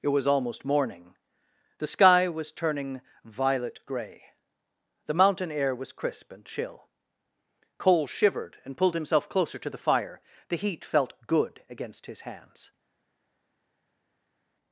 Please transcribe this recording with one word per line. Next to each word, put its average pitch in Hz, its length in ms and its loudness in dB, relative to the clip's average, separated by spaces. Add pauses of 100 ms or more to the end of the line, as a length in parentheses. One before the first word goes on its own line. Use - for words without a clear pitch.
It 147 80 0
was 139 180 0
almost 135 380 0
morning. 117 500 -2 (640)
The 151 100 -4
sky 180 420 6
was 160 240 -6
turning 139 500 -4 (220)
violet 120 600 -2
gray. 117 380 -8 (840)
The 151 80 -4
mountain 180 380 4
air 139 220 0
was 123 180 -8
crisp - 400 -6
and 104 120 -18
chill. - 440 -8 (880)
Cole 170 280 4
shivered 131 580 0
and 135 140 -12
pulled 185 160 4
himself 160 340 0
closer 175 300 0
to 147 120 -6
the 131 80 -10
fire. 110 440 0 (260)
The 175 80 -2
heat 190 280 -4
felt 139 300 2 (120)
good 147 440 0
against 117 360 -10
his 113 160 -12
hands. - 500 -12 (2000)